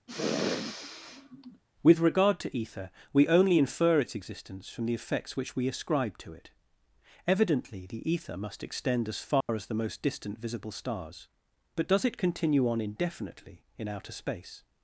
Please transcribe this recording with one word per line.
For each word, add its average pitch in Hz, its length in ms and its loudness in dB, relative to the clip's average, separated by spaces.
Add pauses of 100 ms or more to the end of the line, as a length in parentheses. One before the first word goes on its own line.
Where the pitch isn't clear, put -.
(1800)
With 165 200 8
regard 185 400 4
to - 160 -6
ether 104 340 -6 (220)
we 143 160 6
only 175 320 6
infer 160 420 4
its - 140 -4
existence 95 520 -10
from 113 200 -4
the 120 80 0
effects - 420 -4
which 131 220 -4
we 127 100 0
ascribe 131 520 -2
to - 140 -14
it. - 180 -18 (760)
Evidently 170 580 2
the 113 240 -6
ether 165 280 -2
must 101 260 -8
extend 120 460 -2
as 107 120 -6
far 135 340 0
as 107 120 -6
the 110 80 -4
most 110 260 -4
distant 113 380 -4
visible 110 320 -6
stars. 92 560 -8 (480)
But 165 140 -2
does 196 160 4
it 247 120 0
continue 147 520 2
on 117 100 0
indefinitely 107 880 -6 (120)
in 107 120 -6
outer 101 240 -10
space? - 520 -10 (180)